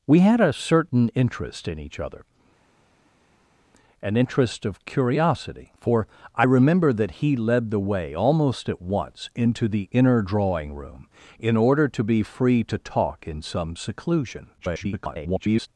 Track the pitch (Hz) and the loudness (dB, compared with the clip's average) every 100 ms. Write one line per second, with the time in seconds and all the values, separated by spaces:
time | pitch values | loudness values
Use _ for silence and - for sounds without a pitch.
0 | - 160 196 233 180 - - 165 156 123 | 6 6 6 4 2 0 2 2 2 2
1 | 117 - 123 - 65 - - 78 73 - | 2 2 -2 -2 -10 -10 -10 -10 -12 -10
2 | 73 - - _ _ _ _ _ _ _ | -10 -10 -20 _ _ _ _ _ _ _
3 | _ _ _ _ _ _ _ _ _ _ | _ _ _ _ _ _ _ _ _ _
4 | 104 107 127 - 120 - 110 92 - - | -2 0 0 0 -2 -2 -8 -8 -6 -2
5 | 123 151 165 - - 64 64 _ - 117 | 0 0 0 -2 -8 -16 -20 _ 0 0
6 | - - - - 127 131 135 180 160 107 | -2 -12 -12 0 4 6 6 4 2 2
7 | 104 - 147 131 113 123 110 104 98 101 | -2 -2 -2 0 0 0 0 -2 -2 -4
8 | 76 78 117 160 147 117 - - 90 98 | -4 -2 0 2 0 -2 -6 -8 -4 -4
9 | 71 - - - 117 113 117 104 95 123 | -4 -12 -12 0 0 0 -2 -2 -2 2
10 | 131 120 95 104 98 85 76 71 71 65 | 4 2 0 -2 0 -2 -6 -12 -14 -18
11 | - _ - - 113 113 117 139 147 - | -20 _ -20 -6 0 2 4 4 0 0
12 | 107 113 101 - 127 123 107 107 - 120 | 0 0 0 0 2 2 0 -6 -4 -4
13 | 82 - - 76 - 92 82 85 - - | -4 -6 -12 -10 -8 -6 -6 -8 -10 -8
14 | - 170 120 - - _ - 82 101 95 | -4 -2 -4 -12 -18 _ -8 -6 -6 -6
15 | 78 73 78 92 104 110 - | -8 -8 -4 -2 0 0 -2